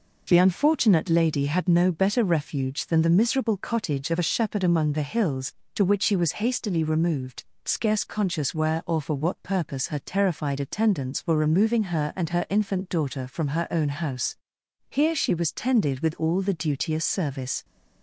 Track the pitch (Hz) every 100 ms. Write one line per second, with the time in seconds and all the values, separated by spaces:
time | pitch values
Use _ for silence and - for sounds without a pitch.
0 | _ _ - 175 185 - 294 320 226 170
1 | - 165 165 143 143 160 180 170 180 165
2 | 196 247 196 160 - 139 131 139 - 160
3 | 165 175 233 269 226 202 - 226 - 139
4 | - 170 170 - 220 208 180 170 151 147
5 | 143 233 185 131 131 - - - 185 202
6 | - 190 170 - 226 247 214 170 156 156
7 | 170 147 131 - - - - - 214 214
8 | - - 196 - 139 156 156 160 - 160
9 | 147 139 156 - - 190 160 135 - 147
10 | - 196 196 160 147 139 139 - 220 175
11 | 131 147 - 156 151 165 214 233 190 170
12 | 147 - 165 175 - 208 202 185 190 170
13 | 143 135 131 - 147 156 170 175 151 143
14 | 160 127 - - _ _ _ _ _ -
15 | 311 320 - 165 165 - 247 247 151 135
16 | 160 160 160 180 190 175 156 139 - 156
17 | - - 151 135 127 - _ _ _ _